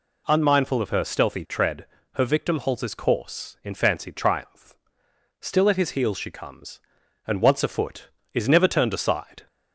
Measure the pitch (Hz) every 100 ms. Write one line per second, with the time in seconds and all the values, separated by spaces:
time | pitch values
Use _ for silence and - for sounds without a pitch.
0 | _ _ - 156 151 143 131 123 104 101
1 | 82 - 113 95 80 - 92 76 - _
2 | _ - 123 151 - 156 - 123 117 -
3 | - 101 - - - - 104 95 113 85
4 | - - 110 82 - _ _ _ _ _
5 | _ _ _ _ - 185 202 185 170 139
6 | 120 98 - - 71 67 - - _ _
7 | _ _ - 101 117 143 131 - 82 -
8 | - _ _ 123 110 165 180 160 120 92
9 | - 76 - - _ _ _